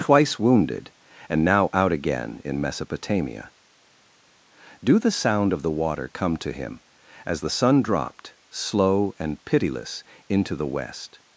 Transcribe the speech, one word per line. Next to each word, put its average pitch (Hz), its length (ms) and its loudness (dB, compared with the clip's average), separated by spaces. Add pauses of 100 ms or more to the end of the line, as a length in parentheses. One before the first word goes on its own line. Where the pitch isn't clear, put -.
Twice 143 380 4
wounded, 98 500 2 (400)
and 80 160 2
now 95 280 4
out 95 180 2
again 65 520 -4
in 69 160 -6
Mesopotamia. 71 920 -6 (1300)
Do 143 140 6
the 220 140 2
sound 104 420 2
of 73 80 -4
the 80 80 -2
water 76 420 -4
come 85 260 -2
to 73 140 -6
him 62 280 -10 (440)
as 80 200 -6
the 78 100 -4
sun 131 320 2
dropped, 85 520 -4 (140)
slow 98 680 0
and 78 240 -6
pitiless, 69 600 -4 (240)
into 95 260 0
the 71 120 -4
west? - 520 -8 (180)